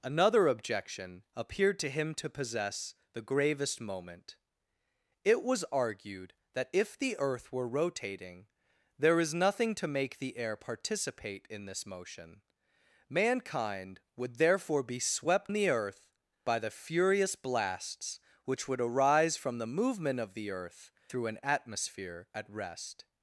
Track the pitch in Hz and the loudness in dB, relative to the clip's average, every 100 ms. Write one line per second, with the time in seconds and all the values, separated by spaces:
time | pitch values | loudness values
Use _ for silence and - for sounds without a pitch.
0 | 127 151 196 220 165 113 - 107 - - | 0 4 6 8 6 4 0 -2 -4 -10
1 | 92 92 _ - 113 - 196 196 151 135 | -10 -12 _ -10 -8 2 2 2 -2 -2
2 | 156 156 151 - 123 113 101 - - - | -2 -4 -8 -6 -4 -2 -2 -4 -10 -14
3 | _ 113 110 139 147 147 139 - 110 95 | _ -14 0 2 4 2 -2 -4 -6 -8
4 | 87 87 - - _ _ _ _ _ _ | -10 -16 -18 -20 _ _ _ _ _ _
5 | _ _ 196 233 240 254 180 139 120 101 | _ _ 4 4 4 0 0 0 0 -2
6 | 101 95 92 _ _ 127 131 185 220 - | -10 -10 -12 _ _ -4 2 2 2 -2
7 | 269 214 139 123 - 127 123 135 170 - | -4 0 -2 -2 -4 -4 -2 0 0 -2
8 | 101 98 90 87 101 _ _ _ _ - | -8 -8 -12 -14 -20 _ _ _ _ 2
9 | 151 170 160 170 190 202 226 214 165 139 | 4 6 4 4 2 4 0 0 -2 0
10 | 135 - 131 - 113 107 - 113 - 214 | -2 -4 -8 -4 -4 -4 -6 -6 -4 -2
11 | - - 110 98 - 107 98 95 101 92 | -4 -6 -8 -8 -10 -12 -10 -10 -10 -12
12 | 90 - 82 98 _ _ _ _ _ _ | -12 -14 -16 -20 _ _ _ _ _ _
13 | _ 147 220 254 - 139 110 98 95 95 | _ 0 2 0 -2 -4 -2 -4 -8 -16
14 | _ - 127 120 160 190 - 147 123 123 | _ -8 -6 4 4 4 2 -2 0 -4
15 | - - 156 196 - 208 196 120 101 - | -2 0 2 2 2 0 2 2 0 -8
16 | _ _ _ _ - 117 107 - - 165 | _ _ _ _ -2 0 -2 -8 -2 2
17 | 190 196 190 - 131 123 98 92 - - | 4 4 2 -2 -2 0 0 -2 -8 -10
18 | - - _ _ - 127 - 127 120 123 | -10 -12 _ _ -4 -4 -2 0 0 4
19 | 135 151 165 156 139 120 113 147 247 220 | 6 6 4 0 -4 -4 -4 0 0 0
20 | 151 127 107 110 104 92 87 - - _ | -2 -2 -4 -6 -6 -6 -8 -14 -20 _
21 | _ 127 113 110 139 143 - 104 - - | _ -4 -4 -4 -2 -2 -2 -8 -8 -8
22 | 92 85 - 107 101 104 92 85 - - | -10 -10 -10 -10 -10 -8 -8 -8 -14 -16
23 | _ _ | _ _